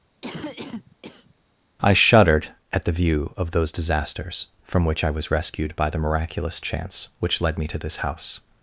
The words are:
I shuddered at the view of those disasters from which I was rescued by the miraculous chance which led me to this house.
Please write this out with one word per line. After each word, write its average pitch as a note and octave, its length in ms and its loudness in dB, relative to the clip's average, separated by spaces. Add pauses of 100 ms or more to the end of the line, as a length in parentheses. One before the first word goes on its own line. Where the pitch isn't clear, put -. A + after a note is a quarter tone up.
(1800)
I G2+ 100 6
shuddered E2+ 560 6 (240)
at E2+ 120 -2
the F2 80 0
view D#2+ 440 0
of E2+ 140 -4
those E2 200 0
disasters D#2+ 760 -4 (180)
from F2 200 2
which D#2 180 0
I D#2 80 0
was D2+ 200 -4
rescued D#2 440 -2
by D#2 140 0
the D#2+ 100 -4
miraculous D#2 640 -2
chance - 480 -4 (100)
which - 220 0
led D#2+ 180 0
me D#2+ 80 -2
to E2 120 -6
this D#2+ 180 -4
house. - 440 -6 (220)